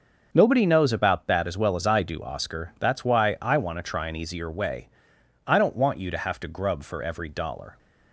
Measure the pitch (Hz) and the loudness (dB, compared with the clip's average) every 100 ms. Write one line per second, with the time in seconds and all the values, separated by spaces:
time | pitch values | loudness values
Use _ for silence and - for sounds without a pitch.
0 | _ _ _ 156 226 254 190 160 143 110 | _ _ _ 6 6 6 6 4 4 4
1 | 98 101 - 90 87 90 107 90 98 110 | 2 2 2 0 0 -2 0 0 2 2
2 | 82 80 62 71 - 82 82 _ 113 131 | 0 -8 -8 -8 -8 -8 -10 _ -4 -2
3 | 123 117 107 92 117 147 92 82 - 85 | 0 2 2 0 0 0 0 -6 -6 -6
4 | 80 80 82 87 82 85 95 62 - _ | -4 -6 -6 -6 -8 -4 -4 -4 -12 _
5 | _ _ _ _ - 175 208 107 139 - | _ _ _ _ 0 2 2 0 -2 0
6 | 92 82 95 87 80 80 98 80 - 82 | -6 -4 -4 -6 -8 -4 -2 -2 -6 -6
7 | 69 82 80 76 80 50 50 - _ _ | -6 -6 -8 -6 -6 -8 -14 -20 _ _
8 | _ | _